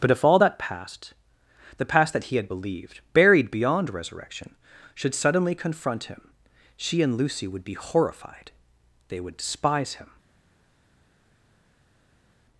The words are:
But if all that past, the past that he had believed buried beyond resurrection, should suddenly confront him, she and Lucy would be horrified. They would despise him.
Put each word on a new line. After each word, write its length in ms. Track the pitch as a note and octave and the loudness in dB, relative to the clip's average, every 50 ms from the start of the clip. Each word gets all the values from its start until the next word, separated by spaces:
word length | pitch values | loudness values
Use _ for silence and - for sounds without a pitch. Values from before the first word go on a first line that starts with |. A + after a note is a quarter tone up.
But 100 | - A#2+ | 4 2
if 140 | B2+ - - | 2 4 4
all 140 | D3 F3 F#3+ | 6 8 8
that 200 | G3+ F3+ - - | 6 6 4 -4
past, 560 | - - F#2 F2 F#2 - - - - - _ _ _ _ _ _ _ _ _ _ - - - _ | -10 -10 -10 -12 -12 -16 -18 -18 -20 -20 _ _ _ _ _ _ _ _ _ _ -20 -20 -8 _
the 80 | C3+ | -6
past 280 | - - D#3+ D#3 D#3+ - | 2 4 4 4 4 0
that 100 | B2 - | -6 -6
he 120 | - C3 | -2 -4
had 140 | A#2+ G2+ | -4 -4
believed 540 | G2+ F#2+ F#2 F#2+ G2+ F#2 F2 - - - - _ _ | -4 -8 -8 -6 -8 -8 -8 -12 -16 -20 -20 _ _
buried 400 | _ D#3+ F3+ G3+ G3+ D#3+ A#2+ G2+ | _ 6 8 8 8 6 4 2
beyond 380 | - G#2+ A2+ C3 D#3 F#3+ F#3 C#3+ | -2 0 0 2 0 0 -2 -4
resurrection, 680 | G2 F2 E2 - E2+ E2+ - - - - - - _ _ _ _ - - - - _ | -6 -8 -10 -10 -12 -14 -16 -14 -16 -16 -16 -18 _ _ _ _ -20 -20 -20 -20 _
should 200 | - - C#3 - | -4 -4 -4 -4
suddenly 400 | - - D3 D#3 F#3 F3+ F3 F3 | 0 0 2 2 2 0 0 -2
confront 520 | - - E3+ D#3 - - C3+ A#2 A2 - | -4 -6 -8 -8 -4 -4 -4 -4 -4 -8
him, 240 | - - - _ _ _ _ _ _ _ _ _ _ _ | -12 -16 -18 _ _ _ _ _ _ _ _ _ _ _
she 240 | _ - - - E3+ | _ -8 -4 0 0
and 160 | D#3+ C3+ A#2+ | 0 0 0
Lucy 300 | A2+ B2 G#2+ - - - | 0 -2 -4 -4 -6 -8
would 160 | F#2+ F#2+ F#2+ F#2 | -8 -8 -10 -10
be 100 | G#2+ F#2+ | -10 -12
horrified. 800 | - - - - E3 D3+ F#2+ - - - - - - - - _ _ _ _ _ _ _ _ _ _ _ _ | -12 -12 -2 0 0 0 0 -4 -10 -20 -20 -20 -20 -20 -20 _ _ _ _ _ _ _ _ _ _ _ _
They 100 | F#2+ F2+ | -10 -10
would 160 | F2+ F2+ E2 | -10 -10 -10
despise 600 | - - - - - - D3 D3 D3 C3+ - - | -10 -10 -10 -8 -2 -2 -2 0 0 -4 -6 -10
him. 160 | - - - _ _ _ _ _ _ _ _ _ _ _ _ _ _ _ _ _ _ _ _ _ _ _ _ _ _ _ _ _ _ _ _ _ _ _ _ _ _ _ _ _ _ _ _ _ _ _ _ _ | -16 -18 -20 _ _ _ _ _ _ _ _ _ _ _ _ _ _ _ _ _ _ _ _ _ _ _ _ _ _ _ _ _ _ _ _ _ _ _ _ _ _ _ _ _ _ _ _ _ _ _ _ _